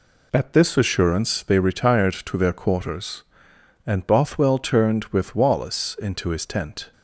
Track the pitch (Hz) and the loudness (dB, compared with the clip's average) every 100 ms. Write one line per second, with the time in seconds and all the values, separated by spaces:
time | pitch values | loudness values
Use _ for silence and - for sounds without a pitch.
0 | _ _ _ - - 156 170 - 120 - | _ _ _ -2 2 4 4 2 0 2
1 | 87 87 113 - - 95 92 - 123 120 | 2 2 -2 -6 0 2 2 0 2 2
2 | 95 - - 92 90 - - 92 - 80 | 0 -2 -8 0 0 0 -2 -2 -4 -8
3 | - - _ _ _ _ _ _ - 98 | -12 -16 _ _ _ _ _ _ -4 -4
4 | - 107 143 - 139 131 - 120 110 110 | 2 2 2 0 2 0 0 2 2 0
5 | - 98 92 98 135 90 60 - - - | -2 -4 -2 0 0 0 -4 -8 -8 -8
6 | 104 92 90 80 - 104 76 - - _ | -8 -6 -6 -6 -6 -6 -8 -12 -18 _